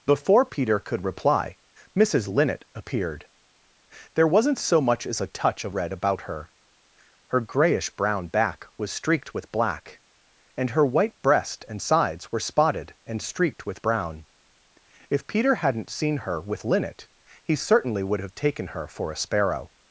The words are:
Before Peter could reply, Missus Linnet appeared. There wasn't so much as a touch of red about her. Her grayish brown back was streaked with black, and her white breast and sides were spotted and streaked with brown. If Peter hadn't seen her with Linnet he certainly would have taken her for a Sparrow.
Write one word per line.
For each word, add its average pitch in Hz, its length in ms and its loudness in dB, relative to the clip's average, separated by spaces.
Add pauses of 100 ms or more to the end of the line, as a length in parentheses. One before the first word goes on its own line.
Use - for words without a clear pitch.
Before 196 380 6
Peter 110 340 0
could 101 240 -4
reply, 110 560 0 (340)
Missus 160 340 2
Linnet 110 460 0
appeared. 90 540 -6 (880)
There 160 120 4
wasn't 226 300 4
so - 240 2
much 120 240 2
as - 160 -4
a 98 60 -2
touch - 360 -2
of 98 120 -6
red 87 180 -2
about 95 300 0
her. 78 300 -10 (760)
Her 127 120 2
grayish 135 500 0
brown 98 380 -2
back 107 400 0 (100)
was 104 140 -6
streaked - 420 -4
with - 180 -6
black, 107 480 -2 (560)
and 127 140 -2
her 143 160 4
white 160 380 0
breast - 440 2
and 107 140 -8
sides 110 500 0
were 113 80 -2
spotted 107 540 0 (100)
and 113 160 -6
streaked - 460 -2
with - 180 -6
brown. 87 440 -2 (840)
If - 180 -2
Peter 233 280 0
hadn't 127 340 -2
seen 151 380 -2
her 85 140 -4
with 101 240 -8
Linnet 131 420 -2 (380)
he 156 100 2
certainly 120 480 2
would 98 160 0
have 98 160 -8
taken 143 320 -2
her 78 200 -8
for 85 220 -6
a 76 60 -8
Sparrow. 95 560 -2 (180)